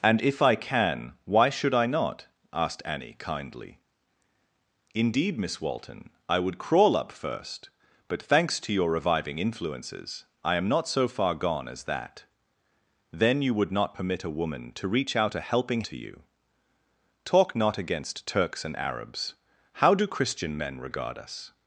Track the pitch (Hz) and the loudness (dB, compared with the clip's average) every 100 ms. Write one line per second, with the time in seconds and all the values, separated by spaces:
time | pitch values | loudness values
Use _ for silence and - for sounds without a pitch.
0 | 107 113 135 135 139 110 - 127 95 64 | 6 6 2 4 4 4 0 0 0 0
1 | 60 - - 104 127 139 143 123 117 151 | -8 -16 2 4 4 2 0 2 2 0
2 | 87 - - _ _ 80 78 - - 73 | -2 -4 -18 _ _ -4 -2 -4 -8 -8
3 | 60 - - 73 67 60 50 - _ _ | -8 -12 -6 -6 -8 -12 -16 -18 _ _
4 | _ _ _ _ _ _ _ _ _ 110 | _ _ _ _ _ _ _ _ _ 0
5 | 117 127 185 135 87 - 78 58 - 53 | 2 2 0 -2 -6 -4 -4 -4 -10 -16
6 | - _ - 90 90 92 - 170 208 92 | -18 _ 0 2 2 -4 2 6 6 4
7 | - - 76 55 - - - _ _ _ | -2 -8 -6 -6 -10 -14 -16 _ _ _
8 | _ 87 - 147 170 - - 101 85 82 | _ -8 4 4 4 -4 -2 2 2 2
9 | 82 78 73 73 104 110 87 65 - 50 | 2 2 0 -2 -2 -2 -6 -6 -10 -12
10 | 50 - _ _ 82 87 95 156 156 139 | -12 -14 _ _ 0 0 2 0 0 0
11 | 123 - 92 80 90 76 62 62 - 69 | 0 2 0 2 0 -2 -6 -10 -6 -6
12 | 58 - _ _ _ _ _ _ _ _ | -6 -16 _ _ _ _ _ _ _ _
13 | _ 82 110 139 135 107 92 98 98 - | _ 2 2 4 0 2 0 0 -2 -2
14 | 92 90 90 76 82 67 60 - 95 117 | -4 -2 -4 -4 -4 -4 -12 -8 -2 -2
15 | 135 117 107 87 - 120 127 117 98 64 | 0 0 0 -2 0 0 0 -4 -4 -10
16 | 53 - _ _ _ _ _ _ _ _ | -14 -16 _ _ _ _ _ _ _ _
17 | _ _ - 180 185 113 107 104 87 82 | _ _ 4 4 4 2 2 0 -2 -2
18 | 67 - - 104 85 - 78 71 73 58 | -4 -10 -2 0 0 -2 -8 -4 -4 -6
19 | 57 - - - _ _ _ - 151 196 | -10 -10 -10 -12 _ _ _ 4 4 6
20 | 208 - 127 - 82 76 71 65 65 67 | 0 -2 -4 -2 -4 -4 -6 -6 -8 -6
21 | 60 62 - - - _ | -6 -8 -12 -14 -16 _